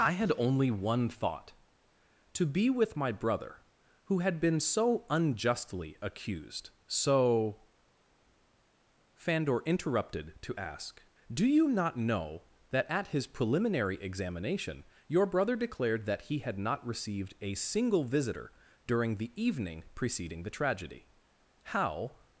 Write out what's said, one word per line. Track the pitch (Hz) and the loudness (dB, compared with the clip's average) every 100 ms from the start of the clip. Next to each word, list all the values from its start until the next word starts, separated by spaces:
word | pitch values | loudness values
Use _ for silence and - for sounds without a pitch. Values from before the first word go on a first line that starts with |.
I | 160 | 0
had | 180 220 | 2 0
only | - 120 135 135 | 2 2 4 2
one | 104 101 120 117 | 2 0 2 0
thought | - 95 76 - - _ _ _ _ _ _ _ | 0 -2 -2 -14 -20 _ _ _ _ _ _ _
to | - 165 | -2 0
be | 151 240 | 2 2
with | 254 220 151 | 2 0 0
my | 135 | -2
brother, | 101 113 101 - - _ _ _ _ | 0 0 0 -4 -14 _ _ _ _
who | - 190 | -2 0
had | 185 165 | 2 2
been | 165 160 | 2 2
so | - 208 240 233 - | 0 2 2 0 0
unjustly | 156 165 113 117 120 - 92 78 - | 2 2 2 0 0 -4 -8 -8 -8
accused, | 104 - - 85 67 - - _ _ | -8 -6 -6 -6 -8 -14 -14 _ _
so..." | - - 139 127 117 110 104 - _ _ _ _ _ _ _ _ _ _ _ _ _ _ | -2 4 4 6 4 0 -4 -20 _ _ _ _ _ _ _ _ _ _ _ _ _ _
Fandor | _ - 160 147 117 - | _ 0 2 2 0 2
interrupted | 180 160 117 - 82 78 - | 0 2 0 0 -6 -8 -12
to | - - | -8 -6
ask: | 87 73 - - - _ - | -8 -10 -14 -16 -20 _ -10
"Do | 117 | 0
you | 240 302 320 | 4 6 4
not | 214 170 123 | 2 0 0
know | 113 107 78 80 - _ _ | 0 0 -2 -10 -14 _ _
that | 131 - | -2 0
at | 175 190 | -4 -2
his | 147 - | -4 -4
preliminary | - 113 147 233 160 98 95 | -2 2 2 2 2 0 -2
examination | 95 95 90 87 104 190 - 69 - - - | -6 -4 -4 -4 -4 -4 -6 -10 -16 -20 0
your | 160 196 | 2 4
brother | 180 202 | 2 2
declared | 247 233 - 120 113 104 | 0 -4 0 0 0 0
that | 101 | -2
he | - 147 | -2 -4
had | 120 98 | -2 -2
not | 107 139 | -2 -2
received | 120 110 - 101 95 - | -4 -6 -4 -4 -6 -6
a | 101 | -6
single | 98 - 208 247 190 | -4 -2 0 2 2
visitor | 127 147 127 85 57 - - _ - | 2 0 0 -6 -10 -20 -20 _ 0
during | 117 117 104 | 2 2 -2
the | 117 | -4
evening | - 240 156 90 80 - | -2 -2 -2 -4 -6 -14
preceding | - 123 - 85 82 | -4 -2 -2 2 2
the | 92 - | 2 -2
tragedy? | 143 104 80 65 - _ _ _ _ _ - | 0 0 -6 -12 -20 _ _ _ _ _ -4
How | 202 139 78 117 - - _ | -2 0 -2 -6 -8 -20 _